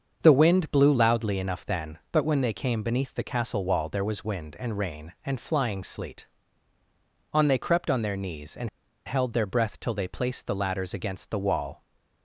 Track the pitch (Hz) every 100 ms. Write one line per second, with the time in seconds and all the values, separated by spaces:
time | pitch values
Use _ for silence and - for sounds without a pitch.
0 | _ _ 165 135 160 185 160 143 143 135
1 | 113 117 110 98 95 90 - 90 78 78
2 | _ 160 147 147 123 - 127 113 107 123
3 | 135 - - 123 117 107 92 87 80 101
4 | 101 104 110 95 76 - 123 101 95 76
5 | 76 - - 131 - 151 120 98 90 -
6 | 82 - - _ _ _ _ _ _ _
7 | _ _ _ 156 151 131 - 170 - 127
8 | 107 98 95 78 76 - 117 _ _ _
9 | - 135 127 113 101 123 113 - - 95
10 | 92 - 127 - - 101 98 95 95 95
11 | 98 95 - 104 98 82 71 - _ _
12 | _ _